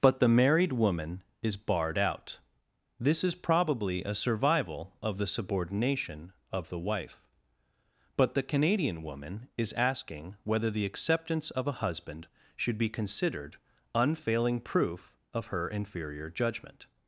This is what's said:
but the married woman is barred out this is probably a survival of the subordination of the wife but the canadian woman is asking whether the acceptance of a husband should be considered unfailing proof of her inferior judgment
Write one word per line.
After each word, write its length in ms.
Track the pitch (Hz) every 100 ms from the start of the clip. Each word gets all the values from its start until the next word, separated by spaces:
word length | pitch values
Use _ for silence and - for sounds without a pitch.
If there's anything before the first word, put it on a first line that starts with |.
but 180 | 135 127
the 80 | 120
married 460 | 117 131 160 180
woman 500 | 123 107 85 78 92 _ _
is 160 | 113 98
barred 400 | - 90 80 87
out 420 | 98 - - - _ _ _ _ _ _
this 240 | 123 160
is 120 | 180
probably 680 | 175 - 165 165 123 101 90
a 100 | 98
survival 840 | 101 123 110 135 165 92 76 82 _
of 160 | 110 98
the 80 | 98
subordination 1040 | - 92 98 87 101 127 135 - 76 87 _ _
of 180 | 92 85
the 100 | 87
wife 500 | 90 104 71 - _ _ _ _ _ _ _ _ _ -
but 180 | 127
the 80 | 143
canadian 600 | - 143 156 202 135 82
woman 460 | 78 69 73 104 120 -
is 160 | 113
asking 640 | - 123 131 - 78 85 104
whether 280 | 107 110 110
the 140 | 107
acceptance 680 | 98 - - 165 - 160 -
of 180 | - 127
a 100 | 127
husband 440 | 101 82 - 78 - _ _ -
should 220 | - 110
be 100 | 110
considered 680 | 113 104 - 175 78 73 - _ _ _
unfailing 680 | 117 127 160 - 113 120 120
proof 560 | - 180 110 87 - _ _
of 140 | 117 -
her 220 | 92 85
inferior 600 | 104 101 87 78 73 80
judgment 580 | - 117 113 - - - _